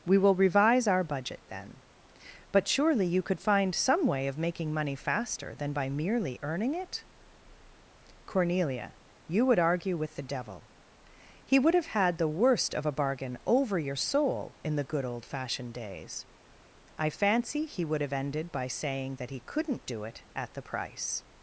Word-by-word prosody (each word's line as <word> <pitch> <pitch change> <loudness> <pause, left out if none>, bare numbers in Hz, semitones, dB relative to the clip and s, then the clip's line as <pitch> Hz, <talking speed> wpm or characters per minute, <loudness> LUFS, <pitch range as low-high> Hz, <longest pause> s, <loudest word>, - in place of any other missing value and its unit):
We 190 +3 +6
will 195 0 +6
revise 205 +6 +6
our 185 -2 +4
budget 140 -6 -6
then. - - -12 0.7
But 195 -1 +4
surely 280 - +4
you 180 +2 +2
could 185 -1 -3
find 200 -2 +3
some 275 - +4
way 135 - 0
of 135 +1 -4
making 165 -1 -2
money 150 -3 -1
faster 230 - -3
than 145 0 -4
by 140 -2 -2
merely 150 - -1
earning 175 - -1
it?" 365 +2 -6 1.2
Cornelia, 175 - 0 0.3
you 210 +10 +3
would 245 -7 +5
argue 175 +2 +2
with 155 -1 -5
the 140 - -7
devil. 125 -8 -8 0.8
He 270 - +5
would 320 +6 +5
have 350 -2 +3
had 185 - +2
the 165 -2 +2
worst 225 +11 +3
of 150 - -3
a 150 - +2
bargain 135 -3 -3
over 240 -5 +3
your 140 -4 -3
soul 280 - 0
in 155 -2 -2
the 145 - +1
good 140 -1 -3
old 120 -2 -6
fashioned 130 -2 -5
days. 110 -6 -9 0.7
I 155 -1 +1
fancy 230 - +1
he 180 - -4
would 155 -1 -1
have 145 -1 -2
ended 140 +5 -3
by 125 - -3
saying 135 0 -4
that 125 -1 -8
he 135 - -7
couldn't 300 - -4
do 110 -4 -6
it 115 - -11
at - - -6
the - - -9
price." - - -4
165 Hz, 175 wpm, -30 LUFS, 135-205 Hz, 1.2 s, We